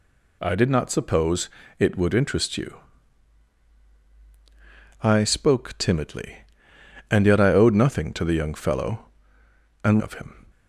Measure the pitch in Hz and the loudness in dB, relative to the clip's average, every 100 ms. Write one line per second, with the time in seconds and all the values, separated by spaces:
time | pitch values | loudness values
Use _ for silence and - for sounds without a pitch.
0 | _ _ _ _ 110 95 127 127 - - | _ _ _ _ -6 0 0 0 -2 -6
1 | - 85 80 87 - - - _ 98 - | -2 0 0 -2 -6 -14 -20 _ -2 0
2 | 87 101 143 90 - - - - _ _ | -2 0 -2 -4 -6 -8 -10 -16 _ _
3 | _ _ _ _ _ _ _ _ _ _ | _ _ _ _ _ _ _ _ _ _
4 | _ _ - _ _ _ - - - _ | _ _ -20 _ _ _ -20 -20 -20 _
5 | 110 107 107 - 156 127 - - - 82 | 2 2 2 0 0 0 -2 -6 -2 -2
6 | 71 - - - - _ _ _ - - | -4 -12 -14 -18 -20 _ _ _ -20 -20
7 | _ 107 101 101 98 90 117 101 131 - | _ 2 4 4 4 6 4 4 2 0
8 | - - 82 80 76 73 - 67 - 110 | -8 -6 -2 -2 -2 -6 -4 -4 -4 -8
9 | - _ _ _ _ _ _ _ 107 107 | -12 _ _ _ _ _ _ _ 0 0
10 | - - - - - _ | 0 -14 -18 -20 -20 _